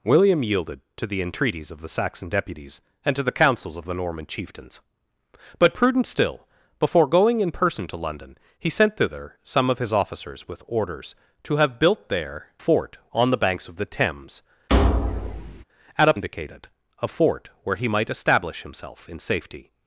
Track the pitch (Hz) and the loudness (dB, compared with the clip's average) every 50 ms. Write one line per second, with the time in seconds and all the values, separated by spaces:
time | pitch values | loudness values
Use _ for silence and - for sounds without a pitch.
0 | _ 98 131 165 196 202 185 156 123 104 104 95 82 82 76 69 _ _ _ - | _ 6 6 6 6 6 4 2 2 2 0 0 0 -2 -10 -12 _ _ _ -8
1 | 117 101 101 95 90 90 - - 147 120 87 80 76 - 85 73 82 80 - - | -6 -4 -4 -4 -4 -4 -2 0 -2 -2 -2 -4 -10 -12 -12 -12 -10 -6 -4 -2
2 | 104 90 - - 95 85 98 101 - - 82 78 71 69 - - _ _ _ _ | -4 -4 -6 -8 -8 -4 -4 -4 -4 -4 -12 -12 -10 -12 -12 -12 _ _ _ _
3 | _ 143 131 143 135 127 - - 160 143 123 - - 87 78 85 78 85 90 90 | _ -2 -2 0 -2 -2 2 4 4 4 4 0 -4 -10 -10 -10 -8 -6 -6 -4
4 | 90 87 82 80 78 - - - 87 - - - - - - - _ _ _ _ | -4 -6 -6 -8 -8 -8 -8 -8 -8 -10 -12 -18 -12 -10 -12 -12 _ _ _ _
5 | _ _ _ _ _ _ _ _ - - - _ 175 170 - - 247 254 240 254 | _ _ _ _ _ _ _ _ -20 -20 0 _ 4 4 4 4 2 4 4 2
6 | 240 - - - 117 82 67 - _ _ _ _ _ _ _ _ - - - 175 | 0 0 0 0 0 0 -2 -10 _ _ _ _ _ _ _ _ -2 4 4 4
7 | 156 131 151 180 202 226 240 226 202 175 - - 185 175 - - 92 80 - 85 | 4 6 4 4 4 4 2 0 -2 -2 0 0 0 0 0 -4 -8 -8 -8 -6
8 | 82 78 76 71 69 67 65 _ _ _ _ _ - 165 - - 214 214 214 - | -6 -6 -6 -8 -12 -18 -20 _ _ _ _ _ -6 -4 2 2 2 2 4 0
9 | 117 82 73 71 71 73 - _ _ - - 139 127 127 123 - 123 104 107 101 | 0 0 0 -10 -14 -14 -18 _ _ -2 0 2 2 2 0 0 0 0 2 2
10 | 95 - - - - - 69 67 - - 87 - - - 117 113 101 - 80 67 | 0 0 -6 -12 -12 -12 -14 -14 -12 -14 -14 -14 -10 -4 -2 -2 -2 -2 -6 -10
11 | - - - _ _ _ _ _ _ - 147 147 151 143 120 117 156 170 214 - | -10 -14 -14 _ _ _ _ _ _ -4 2 2 2 0 2 2 2 2 2 0
12 | - _ 101 87 76 71 73 76 - _ _ _ - - 160 107 71 - - - | -4 _ -4 -4 -4 -6 -10 -14 -16 _ _ _ 2 2 2 2 2 -4 -16 -20
13 | _ _ - 113 120 127 127 107 110 95 92 87 - - 85 87 104 _ - - | _ _ 0 2 2 2 2 2 2 0 0 -2 -6 -12 -6 -6 -6 _ 0 0
14 | 135 90 73 69 69 - - - _ _ _ _ _ _ - - - - - - | 0 0 0 -8 -14 -14 -14 -16 _ _ _ _ _ _ 4 4 4 4 2 2
15 | - - - - - - - - - - - - - _ _ _ _ - - - | -2 -2 -4 -4 -8 -8 -10 -12 -14 -16 -18 -18 -20 _ _ _ _ -10 2 4
16 | 156 151 151 101 - - - - 78 69 - - - - _ _ _ _ _ _ | 4 4 4 2 -4 -6 -8 -10 -10 -10 -12 -18 -20 -20 _ _ _ _ _ _
17 | - 110 - - 170 131 82 - _ - _ _ _ 98 95 90 123 117 104 104 | -6 -6 2 2 2 2 2 0 _ -20 _ _ _ -4 -2 -2 0 0 0 0
18 | 110 - 127 - - - 135 117 85 82 78 - - 76 71 - - 71 58 - | 0 0 -4 -2 2 2 2 2 2 -2 -10 -10 -14 -12 -12 -12 -12 -14 -16 -18
19 | - - 85 82 - - 110 85 - - - 71 60 _ _ _ _ | -16 -14 -10 -8 -2 -2 -2 -2 -4 -8 -18 -18 -18 _ _ _ _